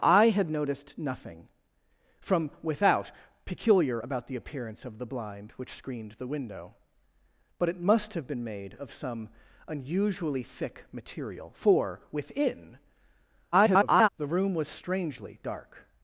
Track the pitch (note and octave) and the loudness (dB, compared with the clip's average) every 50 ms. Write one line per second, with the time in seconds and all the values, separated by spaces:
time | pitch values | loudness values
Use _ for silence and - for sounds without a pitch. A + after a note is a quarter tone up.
0 | - D3 F3 G3+ A3+ A#3 F#3+ G#3 F#3+ D#3 D#3 D3+ D3 C3+ C#3 - - - - - | 6 8 8 8 8 6 6 4 0 0 0 0 0 0 -2 -4 -8 -16 -10 -6
1 | D#3+ C#3 B2+ - - G#2 E2 E2 E2 _ _ _ _ _ _ _ _ _ _ _ | -4 -4 -4 -6 -10 -14 -14 -14 -20 _ _ _ _ _ _ _ _ _ _ _
2 | _ _ _ _ - - F#3+ E3 D#3+ C#3+ - - - D#3+ D3 - G3+ F#3+ C#3+ G#2 | _ _ _ _ -2 0 0 0 0 -2 -8 -6 -4 -4 0 4 4 6 6 4
3 | G2 - - - - _ _ _ _ - F3 - - A#3 G3+ F#3 D#3+ C3 A#2+ A#2 | 0 -4 -14 -20 -20 _ _ _ _ -8 -8 0 4 6 6 6 6 4 0 -2
4 | G#2+ C3 C#3 B2 - - C3 A#2 - - - C#3 A#2+ A2+ G#2+ - - B2+ G#2+ G#2+ | -2 -4 -4 -4 -4 -4 -8 -8 -8 -8 -8 -8 -8 -8 -10 -10 -12 -12 -10 -10
5 | B2 A2 C3 B2 A2 G#2 G2+ G2+ G#2 G#2+ - - B2+ - - - - C#3+ B2+ A#2 | -8 -6 -6 -6 -6 -8 -10 -12 -14 -16 -12 -12 -12 -10 -10 -12 -8 -8 -8 -8
6 | A2 G#2+ G#2 _ B2+ B2 D3 D3 C3 A2 G2 F2 E2+ F#2 - _ _ _ _ _ | -8 -10 -10 _ -6 -6 -4 -4 -4 -6 -8 -10 -12 -14 -18 _ _ _ _ _
7 | _ _ _ _ _ _ _ _ _ _ _ _ F3+ E3 F3+ F3+ F3 F#3 A3 A3+ | _ _ _ _ _ _ _ _ _ _ _ _ 0 0 0 0 2 4 4 4
8 | - - - E3+ C3 - C#3+ A#2+ A#2+ A2+ G#2+ G2+ G2 F#2+ - - C#3 B2 - - | 2 -4 -8 -8 -6 -6 -6 -6 -6 -6 -6 -8 -8 -10 -10 -12 -14 -14 -10 -8
9 | - C3 A#2+ A2+ A2 G#2 - - - _ _ _ - - D#3 D3 B2+ C3 E3+ F#3+ | -8 -6 -6 -6 -10 -12 -14 -20 -20 _ _ _ -12 -10 -10 -8 -6 -2 -2 0
10 | G3+ G#3+ F#3+ - F3 D#3 C#3 C3 B2 - - - D#3+ A#2+ - - - _ - A#2+ | 0 0 -2 -2 -4 -4 -4 -4 -6 -8 -8 -8 -8 -8 -8 -14 -20 _ -14 -14
11 | - - - D#3+ C#3 A2 F#2 D#2+ D#2+ E2 - - - G#3+ F#3+ D3+ A#2 G2 F2 - | -12 -12 -10 -8 -8 -8 -8 -10 -12 -14 -16 0 4 4 6 6 4 0 -4 -8
12 | - _ - D3 C#3+ - - C4+ D4 B3+ B2 E2+ E2 E2+ A#2+ - _ _ _ _ | -12 _ -6 -6 -6 -4 -2 0 0 0 0 -4 -16 -20 -20 -20 _ _ _ _
13 | _ _ _ _ _ _ _ _ _ _ - F#3 G#3 F3+ F#3+ F#3+ G3+ D3+ D3 F3+ | _ _ _ _ _ _ _ _ _ _ 4 4 6 6 6 4 6 6 6 6
14 | A3 G#3 _ - D3+ C#3 D#3+ F#3 G3 G3 F#3 E3 D3+ - - - - F3 F#3 F#3+ | 6 4 _ -2 -4 -2 0 0 0 0 0 -2 -2 -4 -6 -12 -6 -4 -4 -2
15 | F3+ D#3 B2+ - G#2+ G2+ G2 - - B2+ G#2 D#2 B1+ _ - - - _ _ _ | -2 -4 -6 -8 -12 -14 -14 -10 -6 -6 -6 -6 -10 _ -20 -20 -20 _ _ _